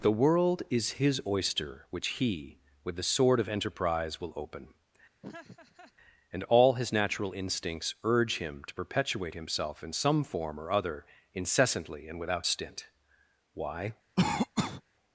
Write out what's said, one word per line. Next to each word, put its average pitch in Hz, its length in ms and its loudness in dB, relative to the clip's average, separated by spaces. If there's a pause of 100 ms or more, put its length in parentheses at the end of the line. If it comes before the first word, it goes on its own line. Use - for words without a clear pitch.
The 107 100 6
world 170 600 4
is 120 220 2
his 139 340 0
oyster 90 640 -2
which - 280 -4
he, 80 380 -2 (260)
with 90 120 -6
the 90 80 -4
sword 127 360 6
of 101 80 0
enterprise, 90 720 -2
will 82 160 -8
open, 73 380 -10 (1600)
and 95 100 -6
all 123 300 8
his 120 180 -2
natural 104 400 0
instincts 90 720 -4
urge 117 360 2
him 73 280 -8
to - 80 -16
perpetuate 92 600 -4
himself 80 500 -6
in 82 80 -8
some 147 320 2
form 78 340 -4
or 80 100 -8
other 90 360 0 (280)
incessantly 80 760 0
and 82 100 -8
without 85 260 -2
stint. - 440 -4 (640)
Why? 85 400 -6 (1200)